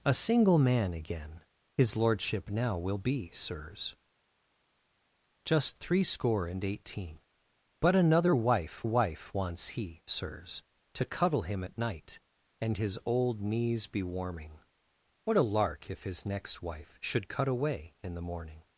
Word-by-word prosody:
A 140 -2 +4
single 220 - +7
man 125 - +4
again, 80 0 -9 0.4
His 125 -6 +5
lordship 110 -3 +1
now 115 +1 0
will 95 +4 -2
be, 125 -2 -2
sirs, - - -4 1.5
Just 155 -3 +2
threescore 125 - +2
and 95 +3 -6
eighteen, 95 -4 -5 0.6
But 170 +4 +6
another 175 -1 +6
wife 115 -4 +1
wife 110 -8 0
wants 90 -3 -1
he, 90 -8 -7
sirs, - - -4 0.3
To - - 0
cuddle 175 -4 +1
him 95 -3 -4
at 90 +5 -10
night, 115 -10 -5 0.4
And 110 -1 -1
his 100 -1 -2
old 120 -2 +1
knees 115 0 -1
be 100 -1 -3
warming, 90 -4 -7 0.6
What 220 -2 +2
a - - +8
lark 105 - 0
if - - -9
his 95 0 -5
next 100 0 -3
wife 85 -3 -10
Should 95 - -2
cut 135 0 -1
away 130 - -2
in 90 -2 -7
the 85 - -8
morning. 85 -2 -9
105 Hz, 145 wpm, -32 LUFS, 90-125 Hz, 1.5 s, a